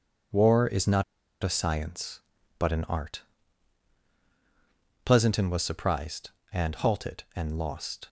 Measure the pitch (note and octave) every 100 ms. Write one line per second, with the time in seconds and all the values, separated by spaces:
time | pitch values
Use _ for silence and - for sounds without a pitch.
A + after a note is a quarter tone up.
0 | _ _ _ G2+ A2 A#2 A#2+ G2 G#2 G2
1 | G2 _ _ _ F#2 - E2+ D#2 D#2+ F2+
2 | - - _ _ _ _ E2 D#2+ D#2+ E2
3 | D2 - _ _ _ _ _ _ _ _
4 | _ _ _ _ _ _ _ _ _ _
5 | - B2 A2+ G#2+ F#2 F2 - - G2 D2+
6 | C#2+ - - _ _ F#2+ E2 D#2+ B2 G#2
7 | - - - - D#2+ D#2+ D#2 C#2+ - -
8 | -